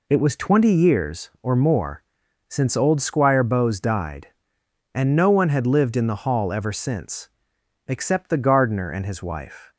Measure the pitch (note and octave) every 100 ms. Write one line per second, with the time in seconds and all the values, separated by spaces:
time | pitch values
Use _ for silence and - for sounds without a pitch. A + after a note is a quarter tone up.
0 | _ C#3+ D3 - - G#3 A3 F3 F3 A#2
1 | D2+ E2+ - _ A#2+ B2+ D3 C#3 D2+ D2
2 | _ _ _ _ _ - C3 A#2+ C#3+ D3+
3 | - D#3 C#3 C3+ A#2 B2 A#2+ G2+ A#2 G#2+
4 | D#2 C#2 - _ _ _ _ _ _ -
5 | C3+ D3 F#3+ G3 F3 C#3+ B2 D3 C3 B2
6 | A2+ G#2 C3+ A#2+ G2 G#2 G#2 G2+ - G#2+
7 | - - - _ _ _ _ _ - C3
8 | - F#3 _ D3+ B2+ C3+ B2 G#2 F2 F2
9 | F#2+ F#2 F2+ D#2+ C#2 - -